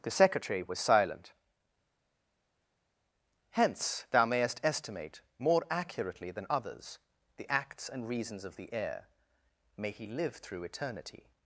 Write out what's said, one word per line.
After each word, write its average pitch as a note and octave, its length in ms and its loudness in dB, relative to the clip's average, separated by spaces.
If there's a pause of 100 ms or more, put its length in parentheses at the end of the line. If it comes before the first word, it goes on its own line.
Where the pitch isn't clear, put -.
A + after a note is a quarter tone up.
The A#2 80 -4
secretary A#2 520 4
was F2+ 180 -6
silent. G#2 540 4 (2250)
"Hence - 580 2
thou A#2 160 8
mayest A#2+ 360 2
estimate G2 600 -4 (160)
more E3 320 4
accurately G#2+ 640 -4
than G2 180 -8
others A#2 480 -4 (400)
the - 100 -10
acts - 400 -2
and B2+ 200 -6
reasons A2 360 -4
of F#2 120 -10
the F#2+ 180 -10
heir, E2+ 340 -4 (680)
may G#2 140 -4
he A2 160 -12
live C3+ 300 -4
through F2+ 260 -8
eternity!" G#2+ 640 -10 (180)